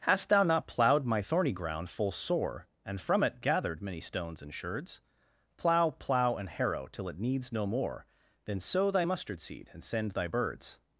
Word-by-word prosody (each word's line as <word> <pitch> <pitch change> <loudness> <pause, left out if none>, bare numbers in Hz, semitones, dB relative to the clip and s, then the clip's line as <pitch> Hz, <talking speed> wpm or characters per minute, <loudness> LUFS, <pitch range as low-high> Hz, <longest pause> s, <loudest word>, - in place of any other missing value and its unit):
Hast 195 - +4
thou 205 -1 +8
not 165 -3 +2
ploughed 140 +4 +4
my 110 -3 +1
thorny 160 - +1
ground 85 -2 -5
full 100 +1 -1
sore, - - 0 0.2
And 95 0 -5
from - - +2
it - - 0
gathered 80 0 0
many 95 -5 -6
stones 85 -4 -5
and 75 +1 -12
sherds? - - -6 0.6
Plough, 170 -1 +4
plough 125 -2 +1
and 100 -1 -6
harrow 80 - -2
till - - -7
it - - -12
needs 125 +1 -2
no 110 -2 -1
more 120 +7 -3 0.4
Then 100 -2 -3
sow 190 - +3
thy 190 -3 +3
mustard 170 - -3
seed, - - -5
and 85 - -15
send 110 +1 -1
thy 90 - -2
birds. 85 - -3
110 Hz, 190 wpm, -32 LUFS, -, 0.6 s, thou